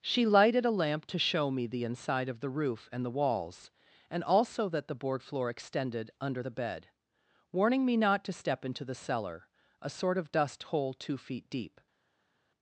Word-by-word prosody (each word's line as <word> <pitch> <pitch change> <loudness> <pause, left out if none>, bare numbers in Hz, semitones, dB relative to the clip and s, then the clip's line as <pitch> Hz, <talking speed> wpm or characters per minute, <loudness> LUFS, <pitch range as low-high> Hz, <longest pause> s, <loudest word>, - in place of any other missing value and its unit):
She 245 -1 +3
lighted 220 +4 +8
a 240 - +5
lamp 155 -6 0
to 180 - -3
show 150 -5 +3
me 125 -2 -1
the 120 +1 -4
inside 125 +2 -2
of 125 -3 -6
the 140 - -4
roof 130 -5 -3
and 125 0 -4
the 120 - -4
walls, 125 - -1 0.4
and 170 +1 -3
also 215 +4 +3
that 160 -5 -3
the 150 - -5
board 130 0 -3
floor 130 -4 -3
extended 120 -1 -5
under 135 -2 -3
the 130 +1 -5
bed, - - -6 0.6
warning 230 +9 +4
me 245 -2 +3
not 200 -2 +5
to 195 - -4
step 135 -5 -3
into 130 +2 -5
the 130 0 -6
cellar, - - -5 0.3
a - - -5
sort 185 0 -1
of 165 -6 -3
dust 150 -5 0
hole 140 -5 -1
two 140 +2 -6
feet 125 0 -10
deep. - - -7
145 Hz, 195 wpm, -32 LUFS, 130-185 Hz, 0.6 s, lighted